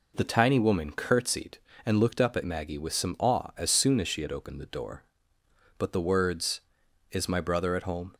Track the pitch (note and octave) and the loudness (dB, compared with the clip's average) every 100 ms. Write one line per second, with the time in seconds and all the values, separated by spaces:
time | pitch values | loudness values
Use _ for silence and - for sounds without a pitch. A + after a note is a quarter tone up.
0 | _ - - - A#2+ C3+ A2 F#2+ D2+ - | _ -4 0 4 4 6 4 2 -2 -8
1 | - B2 - - - - _ - - G#2+ | 2 2 2 -4 -6 -18 _ -8 0 4
2 | A#2 - B2 - D2+ D#2+ D#2 D2 D#2+ - | 2 2 0 0 -4 -6 -6 -6 -4 -2
3 | F#2 - A2+ A#2 - - - - C3+ C3 | -4 0 0 0 -4 -6 0 2 4 2
4 | E2+ - D2 C#2+ - C#2 C#2 C#2+ G#1+ - | 0 -4 -6 -6 -8 -12 -10 -8 -8 -12
5 | _ _ _ _ _ _ _ _ G2 F#2+ | _ _ _ _ _ _ _ _ -2 0
6 | E2+ F#2+ F2+ E2+ - - _ _ _ _ | 2 2 2 0 -4 -4 _ _ _ _
7 | _ F#2+ - F2+ E2 F2 F2+ F2+ - F2 | _ -4 0 -2 0 0 2 -2 -2 -6
8 | F2+ | -6